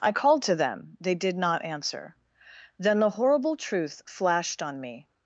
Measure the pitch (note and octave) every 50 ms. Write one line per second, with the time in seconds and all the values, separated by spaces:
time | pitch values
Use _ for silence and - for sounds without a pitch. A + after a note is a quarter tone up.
0 | - G#3+ G#3 - - C#4 D#4 D4 - G#3 F3+ D#3 D3+ B2+ G#2 - - D#3 D#3+ _
1 | E3 F#3 F#3 E3+ F#3+ F#3+ F3+ F#3 F#3 F3 E3+ - - E3 D#3 D3 D3 - - -
2 | - - - _ _ _ _ _ - - - - - - _ - F3+ G#3 G#3+ G#3
3 | G#3+ G#3 G3 G#3 A#3+ C4+ D4 D4 B3+ D#4+ D#4 - - - A3 F3+ D#3+ D3 - -
4 | _ - - - F#3+ F3+ E3+ F3 E3 - - - E3 D3 C#3+ C3+ C3 B2 A#2 A#2+
5 | - _ _ _ _